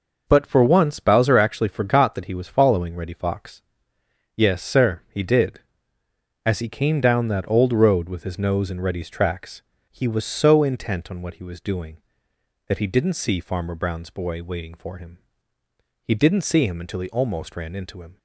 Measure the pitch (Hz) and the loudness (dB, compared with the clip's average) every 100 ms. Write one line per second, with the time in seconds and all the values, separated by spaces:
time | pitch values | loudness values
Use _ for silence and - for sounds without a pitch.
0 | _ _ _ 143 - 135 123 180 151 - | _ _ _ 2 4 4 6 4 2 0
1 | - 110 127 120 104 - 107 - 101 139 | 4 4 6 4 4 0 -4 -2 0 2
2 | 127 - 98 90 90 - 139 98 87 85 | 2 -2 -8 -10 -4 2 4 2 -2 -8
3 | 85 85 87 85 - - _ _ _ _ | -10 -6 -6 -6 -14 -20 _ _ _ _
4 | _ _ _ - 107 92 - 139 120 87 | _ _ _ 0 2 2 0 2 2 0
5 | _ 101 90 123 110 - _ _ _ _ | _ -8 2 2 2 -4 _ _ _ _
6 | _ _ _ _ 113 107 117 - 147 156 | _ _ _ _ -2 -2 -6 -4 -2 2
7 | 123 120 117 98 - 113 127 117 110 92 | 2 2 0 -4 2 2 4 6 4 4
8 | 85 90 95 90 101 98 95 90 92 87 | -2 -8 -8 -2 0 0 -2 -4 -4 -4
9 | 85 - 92 87 - - _ _ _ _ | -10 -2 -2 -2 -14 -20 _ _ _ _
10 | 123 110 - - 151 156 143 127 - 92 | -4 -2 -6 2 4 6 4 -2 -4 -6
11 | - 92 87 - 90 85 - 92 80 80 | -6 -10 -10 -10 -12 -8 -6 -6 -6 -16
12 | _ _ _ _ _ _ _ - 104 120 | _ _ _ _ _ _ _ -4 0 0
13 | 170 175 - 90 - 90 85 82 87 82 | -2 -4 -4 -4 -4 -6 -6 -6 -6 -6
14 | 85 - 87 85 85 87 82 82 - 90 | -10 -8 -6 -6 -8 -10 -10 -14 -14 -14
15 | 87 87 _ _ _ _ _ _ _ _ | -16 -20 _ _ _ _ _ _ _ _
16 | - - 156 196 - 160 110 85 85 90 | -4 2 2 2 0 0 0 -4 -8 -8
17 | 92 120 131 85 78 - 80 98 92 95 | -6 -4 -4 -4 -8 -10 -8 -10 -12 -14
18 | 87 95 | -18 _